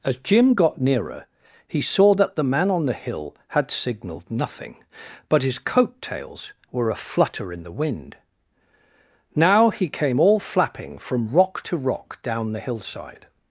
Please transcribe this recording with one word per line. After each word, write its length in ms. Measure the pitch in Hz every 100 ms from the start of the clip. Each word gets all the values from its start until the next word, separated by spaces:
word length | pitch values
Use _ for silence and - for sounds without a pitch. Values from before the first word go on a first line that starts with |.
As 140 | - 127
Jim 360 | - 214 262
got 280 | 226 165 -
nearer 440 | 131 127 78 65 - _ _ _ _
he 140 | 156
saw 320 | - - 202
that 200 | 196 190
the 80 | -
man 260 | 135 139 196
on 160 | 180
the 80 | 147
hill 400 | 113 - 87 73 _ _
had 220 | 147 139
signalled 580 | - 127 110 92 78 -
nothing, 540 | 117 139 - - - _ - - - _
but 120 | 151
his 160 | 131 123
coat 440 | - 240 254 _
tails 500 | - 71 69 - - - _
were 200 | 123 113
a 60 |
flutter 580 | 101 - - 160 - 95
in 100 | 87
the 80 | 85
wind. 460 | 101 151 92 65 - _ _ _ _ _ _ _ _ _ _ _
Now 340 | - 170 208 233
he 180 | - 165
came 320 | - 147 123
all 220 | 180 214
flapping 560 | - 185 156 - 73 71
from 340 | - 123 110
rock 320 | 147 185 -
to 140 | - 165
rock 440 | 131 104 - -
down 300 | 123 113 110
the 80 | 107
hillside. 680 | - 113 - - 69 - - _ _